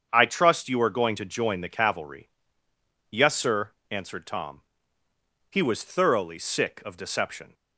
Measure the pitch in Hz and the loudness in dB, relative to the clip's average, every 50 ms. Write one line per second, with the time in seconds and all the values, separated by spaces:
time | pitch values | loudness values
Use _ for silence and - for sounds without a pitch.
0 | _ _ - 117 120 117 - - 175 170 160 - - - 127 120 117 110 92 123 | _ _ 6 6 6 6 6 4 4 4 4 4 -4 -4 0 2 2 2 2 0
1 | 120 113 107 98 104 90 - 120 117 110 101 90 87 87 - - 113 107 90 85 | 0 0 0 -4 -8 -8 -4 -2 -2 -2 -2 -4 -6 -8 0 2 2 2 2 -2
2 | 78 71 69 - - _ _ _ _ _ _ _ _ _ _ _ _ _ _ _ | -10 -12 -14 -18 -20 _ _ _ _ _ _ _ _ _ _ _ _ _ _ _
3 | _ _ - 110 135 147 - - - 131 110 101 104 - _ _ _ _ 107 101 | _ _ 2 2 4 4 4 0 -2 0 0 0 -4 -6 _ _ _ _ -8 -8
4 | 90 - - 87 - - 107 95 80 73 67 73 _ _ _ _ _ _ _ _ | -8 -8 -12 -12 -10 -8 -8 -8 -8 -8 -12 -16 _ _ _ _ _ _ _ _
5 | _ _ _ _ _ _ _ _ _ _ - 196 175 123 104 - - - - 175 | _ _ _ _ _ _ _ _ _ _ -2 0 0 0 -2 -2 -6 -6 -2 2
6 | 185 170 123 104 92 82 85 87 - - - - 127 82 _ - - 104 90 87 | 2 4 2 2 -2 -4 -10 -12 -10 -6 -2 -2 -2 -4 _ -14 -14 -14 -12 -12
7 | 95 - - - 101 - - - 80 - _ _ _ _ _ | -12 -6 -2 -4 -4 -4 -6 -16 -18 -20 _ _ _ _ _